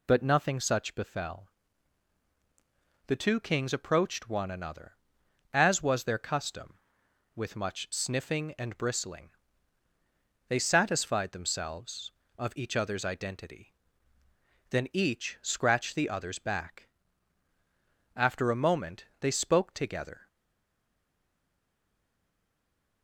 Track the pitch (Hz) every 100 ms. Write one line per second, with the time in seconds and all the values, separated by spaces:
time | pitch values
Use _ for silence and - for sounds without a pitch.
0 | - 127 131 147 - 131 - 110 - -
1 | 101 101 85 87 98 _ _ _ _ _
2 | _ _ _ _ _ _ _ _ _ _
3 | - 139 - 233 - 147 131 139 - 160
4 | 190 - 117 107 95 92 82 78 - _
5 | _ _ _ _ _ 139 165 185 147 127
6 | - 110 - 147 - - - - _ _
7 | _ _ _ - 110 107 95 - - -
8 | - 127 - 156 156 - 120 - 120 -
9 | 95 80 - _ _ _ _ _ _ _
10 | _ _ _ _ _ 123 - 170 175 165
11 | - 110 95 90 87 - 80 80 117 -
12 | - _ _ - 120 - 120 120 104 101
13 | 95 92 98 95 - 64 - _ _ _
14 | _ _ _ _ _ _ _ 127 127 185
15 | 180 113 - - - - 123 120 - -
16 | 151 98 90 - 110 98 87 - _ _
17 | _ _ _ _ _ _ _ _ _ _
18 | _ - 123 - 120 117 151 170 85 95
19 | - _ 139 - - 170 185 - 131 90
20 | 71 - - _ _ _ _ _ _ _
21 | _ _ _ _ _ _ _ _ _ _
22 | _ _ _ _ _ _ _ _ _ _